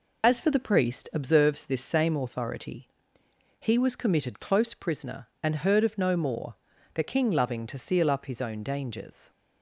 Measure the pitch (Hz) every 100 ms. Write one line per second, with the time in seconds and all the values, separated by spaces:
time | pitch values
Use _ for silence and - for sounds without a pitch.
0 | _ _ 233 247 311 262 - 196 120 -
1 | - 151 131 156 147 143 - 131 - 160
2 | 160 151 127 - 120 120 - 127 - _
3 | _ _ _ _ _ _ - 233 254 -
4 | 220 165 127 104 - 196 233 - - 156
5 | 123 - - _ 156 156 175 208 214 202
6 | 185 175 147 117 - - _ _ _ -
7 | 156 269 247 156 123 117 113 123 - 180
8 | 156 139 - 123 120 107 104 143 131 104
9 | 98 - - _ _ _